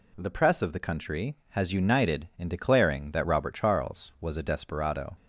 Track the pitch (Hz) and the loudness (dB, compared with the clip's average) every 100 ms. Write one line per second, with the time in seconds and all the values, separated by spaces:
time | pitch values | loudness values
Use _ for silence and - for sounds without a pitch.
0 | _ - 92 - 156 175 90 82 - 80 | _ -8 -8 2 4 4 0 -2 -4 -6
1 | - 78 117 147 _ - 92 95 92 131 | -4 -4 -4 -8 _ -2 0 2 4 4
2 | 98 76 80 - 87 87 - 131 87 69 | 2 0 -6 -10 -6 -4 4 6 6 2
3 | 73 78 80 78 71 - 110 90 62 - | -4 -2 2 0 0 -2 0 2 -2 -8
4 | - _ 82 78 71 73 - 76 78 71 | -14 _ -6 -4 -4 -4 -4 -4 -2 -4
5 | 69 - | -8 -14